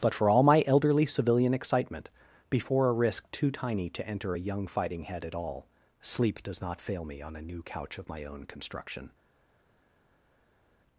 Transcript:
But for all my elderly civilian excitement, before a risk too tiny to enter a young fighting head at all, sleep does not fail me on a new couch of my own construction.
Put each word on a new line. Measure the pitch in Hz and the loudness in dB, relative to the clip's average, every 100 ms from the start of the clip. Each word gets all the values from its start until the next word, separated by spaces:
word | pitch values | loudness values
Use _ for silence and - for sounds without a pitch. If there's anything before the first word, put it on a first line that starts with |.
But | 117 | 0
for | - 104 | 4 6
all | 113 | 8
my | 143 156 | 8 6
elderly | 147 139 147 147 | 6 4 6 4
civilian | 151 - 117 120 127 | 4 2 4 4 4
excitement, | 131 - 127 - 80 - _ - - _ | 0 0 0 0 -10 -12 _ -20 -20 _
before | 123 - 135 131 | -2 0 2 2
a | |
risk | 117 117 - _ | 4 2 0 _
too | - 143 | 0 0
tiny | - 123 104 87 | 0 -4 -2 -2
to | - - | -6 -6
enter | 104 98 | -4 -4
a | 87 | -4
young | 95 101 95 | -4 -4 -2
fighting | - 90 85 | -2 -2 -4
head | 78 87 82 | -8 -8 -8
at | 87 | -6
all, | 82 67 - _ _ _ | -8 -10 -14 _ _ _
sleep | - - 117 - | -2 2 2 -2
does | - - | -10 -8
not | 92 90 | -6 -8
fail | - 92 | -6 -6
me | 80 71 | -8 -10
on | 76 78 | -12 -12
a | |
new | 80 87 | -10 -12
couch | - 82 71 - | -10 -10 -10 -12
of | - | -12
my | 78 | -12
own | 71 71 | -10 -12
construction. | 69 71 - - - - 65 _ _ _ _ _ _ _ _ _ _ _ _ _ _ _ _ _ _ | -14 -10 -8 -8 -10 -14 -14 _ _ _ _ _ _ _ _ _ _ _ _ _ _ _ _ _ _